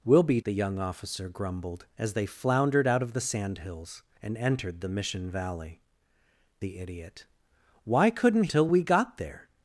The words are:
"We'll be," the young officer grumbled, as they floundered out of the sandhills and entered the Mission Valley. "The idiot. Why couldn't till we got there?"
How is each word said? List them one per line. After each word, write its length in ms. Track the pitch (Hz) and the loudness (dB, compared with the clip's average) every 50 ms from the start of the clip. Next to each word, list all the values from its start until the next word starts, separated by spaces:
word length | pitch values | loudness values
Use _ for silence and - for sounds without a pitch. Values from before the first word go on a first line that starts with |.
| _ | _
"We'll 200 | 113 131 170 175 | 8 8 8 8
be," 180 | 147 131 117 - | 6 2 2 0
the 80 | 107 | 0
young 260 | 101 98 101 98 98 98 | 0 0 0 0 -2 -2
officer 500 | 95 92 87 - - - - - 95 92 | -4 -4 -6 -8 -10 -10 -8 -8 -8 -10
grumbled, 560 | 87 - 101 92 92 90 87 90 87 - - _ _ - | -6 -6 -6 -4 -4 -6 -6 -8 -10 -10 -14 _ _ -6
as 160 | 110 110 95 | -6 -4 -2
they 100 | 110 101 | -2 -4
floundered 640 | - - - - 127 127 131 139 143 135 143 131 | -4 -6 -4 0 2 2 4 2 4 4 4 4
out 160 | 127 123 127 | 4 2 2
of 100 | 127 120 | 0 -2
the 80 | 117 127 | -4 -4
sandhills 800 | - - - 107 101 98 98 78 78 95 85 80 82 - - - _ _ _ _ | -4 -2 -4 -4 -2 -4 -6 -6 -8 -10 -10 -10 -12 -14 -16 -18 _ _ _ _
and 120 | - 107 113 | -8 -8 -6
entered 460 | 113 120 131 135 131 - 92 85 87 | -2 0 0 0 0 -4 -8 -8 -6
the 80 | 92 92 | -6 -4
Mission 400 | 95 101 98 - - 95 90 90 | -4 -4 -4 -4 -6 -6 -8 -6
Valley. 540 | 90 95 92 92 90 82 80 80 85 _ _ _ _ _ _ _ _ _ _ _ _ _ _ _ _ _ | -6 -4 -4 -4 -6 -8 -10 -12 -14 _ _ _ _ _ _ _ _ _ _ _ _ _ _ _ _ _
"The 200 | 104 95 95 92 | -8 -8 -8 -8
idiot. 460 | 92 90 90 87 82 85 _ - - _ _ _ _ _ _ _ _ _ _ _ _ | -10 -10 -10 -12 -12 -14 _ -20 -20 _ _ _ _ _ _ _ _ _ _ _ _
Why 260 | 107 113 135 185 226 | 0 4 4 4 4
couldn't 420 | 226 - - 240 208 226 208 | 4 4 4 4 4 4 2
till 220 | 160 - 151 156 165 | 4 4 2 4 6
we 160 | 175 185 170 | 4 2 4
got 320 | - 175 185 247 - - | 4 2 2 2 -2 -6
there?" 320 | - 90 76 - - - _ _ _ | -10 -10 -10 -10 -16 -20 _ _ _